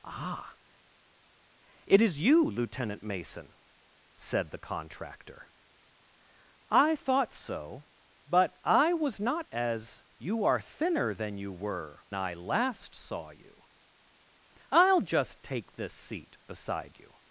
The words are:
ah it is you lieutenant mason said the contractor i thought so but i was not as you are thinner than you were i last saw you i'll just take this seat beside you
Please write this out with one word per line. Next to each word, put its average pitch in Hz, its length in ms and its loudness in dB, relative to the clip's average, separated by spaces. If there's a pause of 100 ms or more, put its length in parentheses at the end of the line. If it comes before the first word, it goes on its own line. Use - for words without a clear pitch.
ah - 540 -8 (1300)
it 196 160 8
is 170 180 2
you 294 240 6
lieutenant 110 600 -2
mason 90 500 -6 (640)
said 90 340 -2
the - 80 -10
contractor 78 920 -12 (1200)
i 294 240 6
thought 254 360 0
so 87 520 -8 (440)
but 170 360 4
i 262 280 4
was 311 280 -2
not 285 300 -2
as 117 540 -4 (120)
you 202 280 -2
are 127 160 4
thinner 254 520 0
than 101 260 -4
you 98 120 -4
were 90 640 -6
i 95 200 -2
last 139 600 -4
saw 82 360 -10
you - 340 -20 (1040)
i'll 359 300 8
just 160 420 -2
take 127 300 -6
this 101 180 -6
seat - 460 -10 (100)
beside 82 540 -8
you - 160 -20 (140)